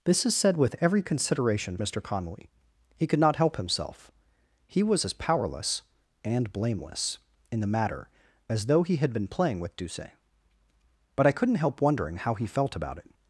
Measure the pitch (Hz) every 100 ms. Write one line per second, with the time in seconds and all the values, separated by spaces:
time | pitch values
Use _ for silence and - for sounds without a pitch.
0 | - 180 240 - 202 170 131 - 170 202
1 | - 156 - 143 120 104 - 90 104 107
2 | - 101 85 - - _ _ _ _ _
3 | 160 151 156 147 165 - 90 - - -
4 | - _ _ _ _ _ _ 185 208 202
5 | - - - 160 95 67 - - _ _
6 | _ _ 104 120 113 98 113 98 78 -
7 | - - _ _ _ 117 101 110 107 67
8 | - _ _ _ - 110 107 156 175 165
9 | 143 113 98 - 175 92 85 - 87 -
10 | - _ _ _ _ _ _ _ _ _
11 | _ - 139 - 247 208 147 - 143 151
12 | 78 87 117 107 110 - 139 - 147 113
13 | - _